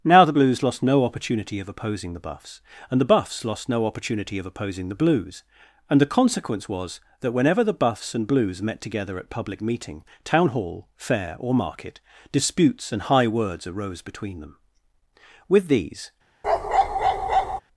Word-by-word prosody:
Now 180 +2 +11
the 155 - 0
Blues 135 -4 +3
lost 125 -2 0
no 135 +1 +4
opportunity 110 -4 -3
of 95 - -10
opposing 100 -3 -7
the 85 - -12
Buffs, 75 -3 -13 0.3
and 130 - +2
the 140 - +2
Buffs 215 - +3
lost 110 -3 -6
no 115 -3 0
opportunity 105 -2 -5
of 95 - -7
opposing 95 -1 -7
the 100 - -7
Blues; 155 - 0 0.5
and 140 - +6
the 145 - +6
consequence 145 - 0
was, 90 -4 -7 0.2
that 125 -3 -3
whenever 155 - +3
the 215 - +1
Buffs 120 - -1
and 115 -2 -1
Blues 105 -8 0
met 110 +1 -4
together 100 -4 -6
at - - -12
public - - -8
meeting, 110 -9 -6 0.2
town - - +4
hall, - - -6
fair, - - -3
or 125 0 -3
market, 125 - -3 0.3
disputes - - +2
and - - -3
high 130 -4 +4
words 110 -6 -3
arose 90 -2 -8
between 100 -1 -11
them. 75 - -17 0.9
With 195 0 +5
these 140 - -1
110 Hz, 165 wpm, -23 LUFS, 95-135 Hz, 0.9 s, Now